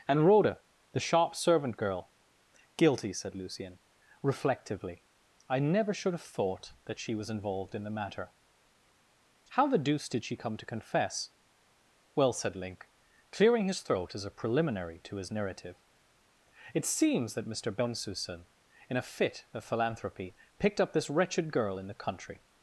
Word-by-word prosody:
"And 150 Hz, +3 st, +6 dB
Rhoda, 205 Hz, +2 st, +8 dB, 0.3 s
the -, -, +1 dB
sharp 165 Hz, 0 st, +4 dB
servant 160 Hz, -, +3 dB
girl, 95 Hz, -3 st, -3 dB, 0.6 s
guilty," 125 Hz, -, +4 dB
said 95 Hz, -, -6 dB
Lucian, 95 Hz, -1 st, -9 dB, 0.5 s
reflectively. -, -, -2 dB, 0.4 s
"I 130 Hz, 0 st, +1 dB
never 205 Hz, +9 st, +3 dB
should 190 Hz, 0 st, -1 dB
have 170 Hz, -, -6 dB
thought 95 Hz, -1 st, -4 dB
that -, -, -7 dB
she -, -, -4 dB
was 105 Hz, -1 st, -5 dB
involved 100 Hz, -2 st, -5 dB
in 105 Hz, -, -6 dB
the 105 Hz, -, -7 dB
matter. 105 Hz, -2 st, -6 dB, 1.2 s
How 260 Hz, +3 st, +5 dB
the 260 Hz, -5 st, +5 dB
deuce 145 Hz, 0 st, 0 dB
did 125 Hz, -4 st, -2 dB
she 120 Hz, -, -4 dB
come 115 Hz, -2 st, -6 dB
to -, -, -13 dB
confess?" 110 Hz, -2 st, -2 dB, 0.8 s
"Well," -, -, +5 dB
said -, -, -3 dB
Link, 90 Hz, -1 st, -10 dB, 0.4 s
clearing 220 Hz, 0 st, +6 dB
his 190 Hz, -1 st, -1 dB
throat 90 Hz, +2 st, -1 dB
as 100 Hz, -1 st, -6 dB
a 100 Hz, -, -8 dB
preliminary 110 Hz, -, -1 dB
to 100 Hz, -, -10 dB
his 95 Hz, -2 st, -7 dB
narrative, 95 Hz, -4 st, -6 dB, 1.0 s
"it -, -, 0 dB
seems 260 Hz, -, +3 dB
that 115 Hz, -2 st, -5 dB
Mister 110 Hz, +1 st, -4 dB
Bensusan, 100 Hz, -6 st, -4 dB, 0.4 s
in -, -, -1 dB
a -, -, 0 dB
fit -, -, -2 dB
of -, -, -8 dB
philanthropy, 115 Hz, -5 st, -3 dB, 0.2 s
picked 205 Hz, 0 st, +3 dB
up 190 Hz, -, +1 dB
this 155 Hz, -2 st, +1 dB
wretched 180 Hz, 0 st, +2 dB
girl 100 Hz, -10 st, 0 dB
in 95 Hz, 0 st, -9 dB
the 100 Hz, -, -10 dB
country. -, -, -8 dB
115 Hz, 160 wpm, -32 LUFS, 95-165 Hz, 1.2 s, Rhoda